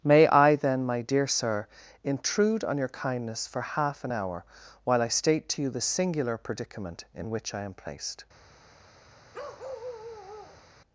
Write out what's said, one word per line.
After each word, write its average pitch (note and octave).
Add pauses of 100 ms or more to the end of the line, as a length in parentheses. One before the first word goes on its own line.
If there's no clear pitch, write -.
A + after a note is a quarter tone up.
May D3+
I, D3
then, C3
my B2
dear C3+
sir, G#2+ (360)
intrude G#3
on E3
your C3
kindness A#2+
for -
half D3
an B2+
hour, F#2+ (400)
while B2
I A#2
state -
to -
you C3+
the A#2+
singular D3+
predicament G#2+ (100)
in E2+
which A2
I G2+
am G2
placed?" - (2750)